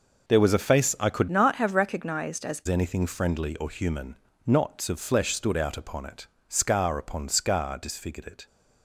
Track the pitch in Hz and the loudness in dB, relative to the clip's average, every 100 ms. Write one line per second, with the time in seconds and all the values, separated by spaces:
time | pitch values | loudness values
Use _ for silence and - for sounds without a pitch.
0 | _ _ - 110 104 101 - 139 135 - | _ _ 4 6 8 4 6 4 4 0
1 | 104 - 90 185 254 - 220 190 202 202 | -2 0 0 4 2 2 0 0 0 -4
2 | 165 156 156 160 - 156 - 90 90 95 | -6 -6 -6 -8 -8 -6 -2 0 0 0
3 | 90 - 87 80 78 80 78 - 90 76 | -4 -2 -2 0 -4 -6 -8 -4 -4 -4
4 | 65 - _ _ - 139 - - - 85 | -8 -16 _ _ 2 2 2 -8 -6 -6
5 | - 120 - - 110 85 73 - - 73 | 0 0 0 -2 -2 0 -2 -6 -10 -12
6 | 69 - - _ _ - - 104 87 73 | -12 -16 -20 _ _ -2 2 2 2 -2
7 | - 82 71 - - 92 69 67 - - | -6 -8 -2 -2 0 0 -2 -8 -10 -10
8 | - - - - - _ _ _ | -10 -12 -16 -18 -20 _ _ _